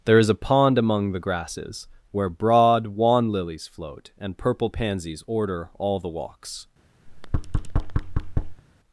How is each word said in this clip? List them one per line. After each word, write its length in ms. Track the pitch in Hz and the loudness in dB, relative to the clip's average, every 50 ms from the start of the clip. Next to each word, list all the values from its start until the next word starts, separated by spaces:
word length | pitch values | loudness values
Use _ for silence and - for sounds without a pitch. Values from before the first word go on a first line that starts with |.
| _ | _
There 120 | 117 110 | 6 6
is 120 | 113 110 104 | 6 8 6
a 60 | 104 | 2
pond 440 | - - - 135 139 139 135 131 127 | 0 0 2 4 4 6 6 4 4
among 320 | 113 113 107 104 101 98 | 2 2 0 0 0 -2
the 80 | 92 | -4
grasses, 720 | 92 82 95 90 85 82 - - - - - - - - - - - _ _ - | -4 -4 -4 -4 -4 -6 -10 -12 -12 -12 -12 -14 -14 -16 -18 -20 -20 _ _ -4
where 160 | 101 98 92 | -4 -4 -4
broad, 580 | 85 _ 107 113 117 117 117 117 117 113 113 | -4 _ 2 6 6 8 8 6 4 2 0
wan 460 | 104 101 104 113 117 123 123 117 110 104 | -4 -2 0 2 4 4 4 2 2 -2
lilies 360 | 95 87 85 80 76 - - | -2 -4 -6 -10 -12 -14 -18
float, 420 | _ - 82 76 65 - _ - _ | _ -12 -12 -12 -12 -16 _ -20 _
and 200 | _ 101 98 87 | _ -10 -10 -10
purple 320 | - - 127 120 - 120 110 | -2 -2 -2 0 0 -2 -4
pansies 560 | - - 117 107 98 95 82 82 80 76 - | -2 -2 -2 -2 -2 -4 -6 -8 -10 -10 -8
order 440 | - 113 110 107 98 90 85 82 - - | -4 -2 -2 -2 -2 -4 -6 -8 -12 -10
all 220 | - 95 101 98 95 | -4 -2 -2 -2 -2
the 80 | 85 | -4
walks. 640 | 87 80 82 67 - - _ - - - - - _ _ _ _ _ _ _ _ - - - - - - - - - - - - - - - - - - - - - - - - - - - - - - - _ _ _ _ _ _ | -6 -8 -8 -10 -10 -12 _ -18 -16 -16 -16 -18 _ _ _ _ _ _ _ _ -18 -14 -14 -4 -2 -2 -2 -2 -2 -4 -4 -4 0 -2 -2 -2 0 -4 -4 -4 -2 -4 -4 -4 -2 -4 -2 -2 -2 -8 -10 _ _ _ _ _ _